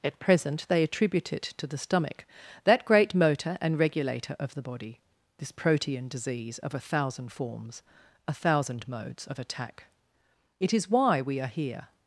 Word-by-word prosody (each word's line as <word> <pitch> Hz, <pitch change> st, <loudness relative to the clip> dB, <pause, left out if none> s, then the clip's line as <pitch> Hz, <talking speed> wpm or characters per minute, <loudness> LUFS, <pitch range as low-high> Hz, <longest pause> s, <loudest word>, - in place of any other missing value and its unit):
At 140 Hz, -, -3 dB
present 155 Hz, -5 st, +3 dB
they 170 Hz, -3 st, +4 dB
attribute 175 Hz, +2 st, 0 dB
it -, -, -5 dB
to 150 Hz, -, -6 dB
the 145 Hz, -, -7 dB
stomach 165 Hz, +4 st, -1 dB, 0.4 s
that 245 Hz, -, +7 dB
great 210 Hz, -3 st, +7 dB
motor 165 Hz, 0 st, +3 dB
and 160 Hz, -1 st, +1 dB
regulator 150 Hz, -6 st, 0 dB
of 140 Hz, -1 st, -6 dB
the 140 Hz, -, -7 dB
body 120 Hz, -3 st, -11 dB, 0.4 s
this 140 Hz, -, -8 dB
Protean 145 Hz, -5 st, 0 dB
disease 120 Hz, -2 st, -7 dB
of 145 Hz, 0 st, -7 dB
a -, -, -4 dB
thousand 130 Hz, -3 st, -3 dB
forms, 115 Hz, -3 st, -9 dB, 0.5 s
a 155 Hz, -, -2 dB
thousand 140 Hz, -8 st, 0 dB
modes 120 Hz, -4 st, -9 dB
of -, -, -10 dB
attack. -, -, -9 dB, 0.7 s
It 190 Hz, +4 st, +1 dB
is 205 Hz, -3 st, +1 dB
why 245 Hz, -, +5 dB
we 135 Hz, 0 st, -3 dB
are 130 Hz, -, -3 dB
here. 130 Hz, 0 st, -6 dB
145 Hz, 170 wpm, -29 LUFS, 130-165 Hz, 0.7 s, that